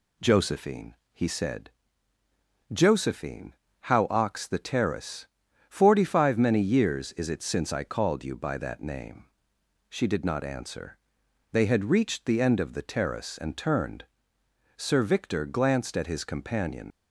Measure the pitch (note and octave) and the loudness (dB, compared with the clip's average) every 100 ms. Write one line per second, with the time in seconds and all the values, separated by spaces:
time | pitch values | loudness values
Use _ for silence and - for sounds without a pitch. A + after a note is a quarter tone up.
0 | _ _ A#2+ G#2 - D2 D2 B1 A1 - | _ _ 4 4 4 -4 -6 -12 -14 -20
1 | _ _ E2+ - D2+ A1 - _ _ _ | _ _ -4 -2 -4 -6 -14 _ _ _
2 | _ _ _ _ _ _ _ G#2 F3+ G#3+ | _ _ _ _ _ _ _ 4 4 6
3 | - - C#2 D#2 F#2+ _ _ _ - A#2+ | 2 -4 -12 -12 -16 _ _ _ 0 2
4 | G2 A2 G#2 - - F2+ - B2+ F#2+ A#1 | 2 2 0 -4 -6 -6 -2 0 0 -2
5 | - - - _ _ _ _ - G3 G#3+ | -10 -16 -18 _ _ _ _ 6 6 6
6 | F#3 F3 D3 A2+ A#2+ A2 G2 C3 G2 C#2 | 4 4 2 4 4 4 4 2 2 0
7 | C2+ - E2 D2+ - G2 D2+ C#2+ D2 - | -6 -8 -6 -4 -2 -2 -2 -4 -4 -2
8 | G2+ C#2 C2 B1 C#2+ C#2 B1+ A1+ D2+ C#2 | 0 -2 -6 -6 -6 -6 -6 -8 -8 -8
9 | A1+ - - _ _ _ _ _ _ - | -10 -16 -20 _ _ _ _ _ _ -4
10 | A2 F#2+ F2 D2 C#2 C2 B1 - G1+ - | 0 0 0 -2 -4 -8 -10 -12 -14 -18
11 | _ _ _ _ _ A2+ G#2+ A#2+ G#2 G3+ | _ _ _ _ _ 0 4 2 4 2
12 | A3+ - - A2+ B2+ A2 D2 C2 - B2 | 2 -4 -2 2 4 2 0 -6 -6 -2
13 | E2 A1+ - - D#2+ - D#3 C#3 B1+ G#1 | -2 -4 -10 -8 -6 -4 -2 0 -2 -8
14 | - _ _ _ _ _ _ - - C#3+ | -18 _ _ _ _ _ _ -12 0 0
15 | G#2+ F#3+ - E2 D2 B2 C3 C3 A#2+ F#2 | 2 0 0 -4 -2 0 2 2 -2 -4
16 | D#2+ D2+ - D2 - A2+ E2+ B1+ G#1 _ | -4 -6 -6 -8 -4 -2 -2 -6 -14 _
17 | _ | _